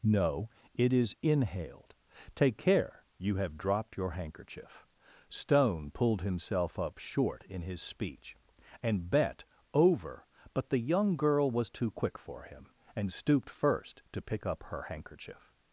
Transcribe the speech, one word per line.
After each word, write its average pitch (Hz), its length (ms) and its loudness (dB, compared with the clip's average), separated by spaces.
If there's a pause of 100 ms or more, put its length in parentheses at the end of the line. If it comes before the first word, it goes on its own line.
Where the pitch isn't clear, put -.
"No, 98 460 2 (240)
it 123 200 2
is 123 300 2
inhaled 95 720 -2 (400)
take 135 200 4
care, - 480 0 (140)
you 98 160 0
have 90 220 -4
dropped 101 400 -2
your 92 160 -2
handkerchief." - 720 -12 (420)
Stone 101 640 2
pulled 113 320 2
himself 90 560 -2
up 82 200 -4
short - 500 -2
in 90 140 -8
his 90 200 -6
speech, - 540 -10 (440)
and 95 300 -2
bet 135 320 2 (320)
over 139 540 2 (260)
but - 160 -2
the 135 80 2
young 175 380 2
girl 143 340 2
was 117 180 0
too 113 220 -2
quick - 260 -4
for - 280 -12
him, - 280 -18 (220)
and 98 180 -2
stooped - 380 2
first - 520 -2 (100)
to 104 100 -8
pick - 240 -6
up 85 180 -4
her 73 180 -8
handkerchief. - 720 -14 (200)